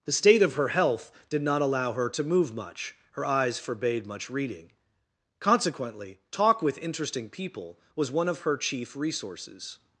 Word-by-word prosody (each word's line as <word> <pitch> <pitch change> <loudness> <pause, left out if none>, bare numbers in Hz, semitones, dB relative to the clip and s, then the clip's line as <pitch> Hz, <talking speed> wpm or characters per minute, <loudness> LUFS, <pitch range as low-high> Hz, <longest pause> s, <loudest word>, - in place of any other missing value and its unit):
The 145 - -5
state 205 +10 +8
of 180 -10 +5
her 140 -3 +1
health - - +1 0.2
did 150 -1 -1
not 145 0 +2
allow 130 -3 +1
her 125 0 -1
to 150 - -2
move 165 -6 +2
much; 105 -6 -8 0.2
her - - -6
eyes 130 -3 +1
forbade 120 -2 -3
much 105 +3 -9
reading; 125 -12 -6 0.7
consequently, 105 -6 +1
talk 215 0 +4
with 145 -3 0
interesting 150 -8 -5
people 135 - -10 0.2
was 150 -3 -1
one 165 +6 0
of 175 - -1
her 150 -3 0
chief 125 -1 -4
resources. 155 +3 -6
140 Hz, 170 wpm, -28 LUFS, 120-155 Hz, 0.7 s, state